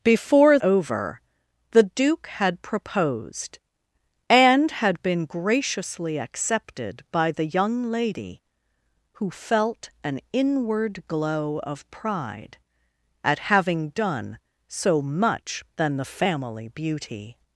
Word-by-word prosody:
Before 285 +6 +7
over 155 - 0 0.5
the 225 - +9
Duke 270 - 0
had 185 -3 -1
proposed, 165 - -4 0.7
and 260 +6 +8
had 195 - 0
been 175 -3 -1
graciously 175 - -2
accepted 225 -3 -4
by 165 -1 +1
the 155 +1 -3
young 225 +8 -1
lady, 205 - -4 0.7
who 200 -4 -5
felt 220 +5 -2
an 140 -3 -4
inward 225 -7 -1
glow 155 -1 -3
of 145 -1 -10
pride 135 - -7 0.7
at 145 0 +2
having 180 -6 +2
done 130 - -4 0.3
so 150 -2 +1
much 175 +11 -2
than 150 -4 -1
the 135 - -5
family 120 -13 -3
beauty. 120 -6 -8
180 Hz, 105 wpm, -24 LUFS, 150-225 Hz, 0.7 s, the